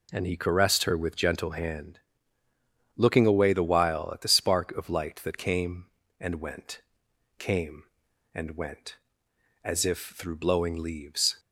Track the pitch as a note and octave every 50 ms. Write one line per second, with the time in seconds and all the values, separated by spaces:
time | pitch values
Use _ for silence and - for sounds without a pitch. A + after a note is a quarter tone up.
0 | _ - - G2+ F#2 F2+ F2+ E2+ - F2+ E2+ F#2 G2 F#2+ - - - - F2+ D#2+
1 | E2 E2 - - - F2 E2+ - F2 D#2+ D#2+ D#2+ E2+ E2 D#2 D#2 D2+ D#2 D#2+ -
2 | _ _ _ _ _ _ _ _ _ _ _ _ _ _ _ _ _ _ _ -
3 | A2+ A#2+ - C3 A2+ G#2+ G2+ G2 G2+ G2 F#2+ F#2 E2+ E2 F2 E2+ E2+ E2 D#2+ D#2
4 | D#2+ E2+ E2 - - A2 - - - - F#2 F2+ F2 - - - E2 - F2 E2
5 | D2+ D2+ - - - - - - - G2 F2+ F2+ F2+ F2 F2 F2 E2+ _ _ _
6 | _ _ _ _ - F2+ E2+ D#2 D#2+ D#2 D2 - - - - - _ _ _ _
7 | _ _ _ _ _ _ _ _ - - G2+ F2+ E2 D2+ D2 D2 - _ _ _
8 | _ _ _ _ _ _ _ - D#2+ D#2+ D#2+ E2 E2 C#2+ C#2+ - _ - - _
9 | _ _ _ _ _ _ _ _ _ _ _ _ _ G#2 E2+ E2 - F#2 E2+ -
10 | - - - - - F2 E2 D#2 E2 F2+ F2+ F2 E2+ E2+ E2 E2 D#2+ E2 D#2+ D2+
11 | C#2+ C#2+ _ - - - - - _ _